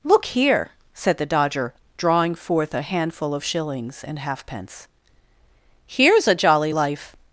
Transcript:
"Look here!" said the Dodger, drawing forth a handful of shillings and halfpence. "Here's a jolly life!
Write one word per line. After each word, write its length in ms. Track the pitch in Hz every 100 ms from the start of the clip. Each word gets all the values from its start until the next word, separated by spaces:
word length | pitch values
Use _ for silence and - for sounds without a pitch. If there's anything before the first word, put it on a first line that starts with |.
"Look 220 | 294 427
here!" 460 | - 247 277 170 82 _ _
said 240 | - 196 170
the 80 | 147
Dodger, 480 | 160 143 139 120 _ _
drawing 380 | - 170 170 170
forth 400 | 165 - 165 151
a 80 | -
handful 540 | 143 185 165 - 147
of 80 | 143
shillings 600 | - 170 151 135 117 -
and 140 | - 151
halfpence. 720 | 143 135 - 117 95 - - _ _ _ _ _ _ _ _ _
"Here's 420 | _ - 277 440 -
a 60 |
jolly 400 | 175 180 151 156
life! 460 | 156 147 147 - - _